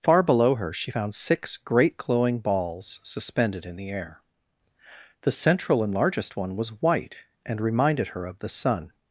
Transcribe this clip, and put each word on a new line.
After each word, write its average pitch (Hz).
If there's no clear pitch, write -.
Far 175
below 127
her 90
she -
found 104
six -
great 123
glowing 123
balls 92
suspended 101
in 87
the 98
air. 85
The 131
central 156
and 104
largest 113
one 95
was 113
white, 160
and 107
reminded 113
her 90
of 92
the 107
sun. 90